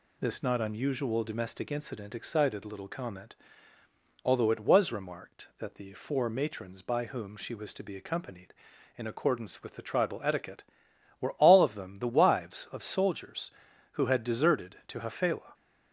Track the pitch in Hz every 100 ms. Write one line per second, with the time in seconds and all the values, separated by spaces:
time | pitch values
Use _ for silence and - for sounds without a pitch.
0 | _ _ 123 - 131 123 110 107 139 131
1 | 135 113 113 113 117 - - 147 - 107
2 | 120 110 - 156 143 107 104 101 98 -
3 | 123 98 110 - - - - _ _ _
4 | _ _ - 127 110 113 107 185 185 107
5 | 95 87 - - - _ 107 - 98 101
6 | - 139 120 117 156 - 92 92 - 120
7 | 113 127 101 104 - 107 107 - 104 98
8 | - 175 175 90 90 - - - - -
9 | 110 - 143 120 107 - - - - 131
10 | 104 101 147 151 - 95 - _ _ _
11 | _ _ 131 - 156 190 156 104 95 98
12 | 120 127 180 104 87 - - 120 - -
13 | 196 165 - - - _ - _ _ -
14 | 123 127 117 117 160 147 92 - - 120
15 | 113 - 180 147 - - _ _ _